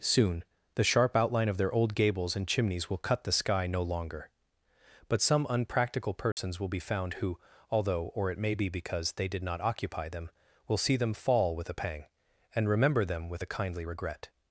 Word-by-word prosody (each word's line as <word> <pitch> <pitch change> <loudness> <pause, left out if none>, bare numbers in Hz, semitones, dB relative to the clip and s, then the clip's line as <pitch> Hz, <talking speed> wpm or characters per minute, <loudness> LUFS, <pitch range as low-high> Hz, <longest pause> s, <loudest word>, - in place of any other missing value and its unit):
Soon 90 -9 +4 0.3
the - - +3
sharp 120 +1 +5
outline 115 0 +4
of 100 -3 0
their 95 -2 +1
old 115 -2 +2
gables 95 -5 +2
and 100 -2 -3
chimneys 90 -5 +1
will 95 - -2
cut 85 - -1
the - - -4
sky 95 -2 +3
no 90 0 -1
longer; 85 -3 -6 0.8
but - - +1
some 150 -1 +5
unpractical 120 -3 0
persons 95 -6 -3
will 100 - -2
be 95 0 -3
found 90 -2 -4
who, 90 -3 -2 0.3
although 95 -6 0
(or 100 -4 0
it 90 - -8
may 105 0 0
be 105 -2 0
because) 85 -2 -3
they 95 - -3
did 95 0 -5
not 85 -2 -4
occupy 80 -1 -3
them, 85 -1 -9 0.4
will 110 -2 +1
see 135 - +4
them 120 -4 0
fall 110 -7 +2
with 85 0 -8
a - - -6
pang, 75 0 -6 0.5
and 110 -2 +2
remember 115 +2 +4
them 85 -2 -5
with 85 +1 -6
a 90 - -6
kindly 90 -5 -4
regret. 85 0 -7
95 Hz, 205 wpm, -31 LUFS, 85-110 Hz, 0.8 s, sharp